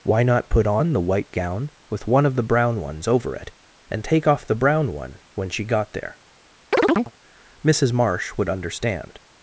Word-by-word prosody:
Why 110 +2 +3
not 120 0 +2
put 110 -2 +3
on 110 +11 +2
the - - +1
white 95 +3 -1
gown 90 +10 -4 0.2
with 105 -1 -6
one 135 +5 +5
of 140 -3 +1
the 120 - +1
brown 115 -1 +2
ones 75 +1 -9
over 120 +1 +1
it - - -13 0.4
and 110 - -5
take 160 +3 +2
off 145 -3 +3
the - - +1
brown 140 +3 +2
one 65 -2 -12 0.2
when 95 -1 -5
she 105 - -3
got 105 -1 -1
there? - - -9 1.4
Missus 145 -5 +4
Marsh 120 -7 0
would - - -1
understand. 90 -3 -5
115 Hz, 185 wpm, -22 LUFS, 95-130 Hz, 1.4 s, one